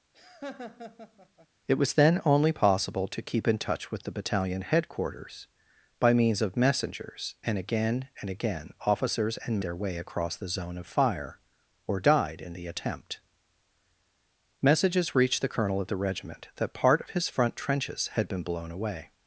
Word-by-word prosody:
It 135 - +3
was 140 -2 +2
then 155 +4 +6
only 145 +2 +6
possible 100 -10 +2
to - - -6
keep - - -3
in - - +4
touch - - -4
with - - -6
the - - -6
battalion 95 -1 -2
headquarters 160 - -3 0.5
by 120 0 +6
means 115 -3 +3
of 105 0 -1
messengers, 130 +2 0
and 110 -4 -1
again 115 +6 -1
and 100 - -6
again 95 - -4
officers 110 +1 +1
and 110 -4 -3
their 85 -2 -4
way 95 0 -4
across 85 0 -4
the 95 +1 -8
zone 90 -1 -4
of 90 - -10
fire 80 - 0 0.5
or - - -2
died - - +4
in 85 - -10
the 85 0 -10
attempt. 85 - -6 1.4
Messages 175 +5 +4
reached 130 -1 +4
the 135 - +1
colonel 100 -6 -1
of 95 - -5
the 105 - -2
regiment 95 -1 -5
that - - -3
part 130 +5 +5
of - - -12
his 180 -2 0
front 120 -2 +1
trenches 140 -1 -1
had 110 - -1
been 95 -3 -4
blown 85 -1 -5
away. 95 -1 -6
110 Hz, 160 wpm, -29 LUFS, 95-135 Hz, 1.4 s, then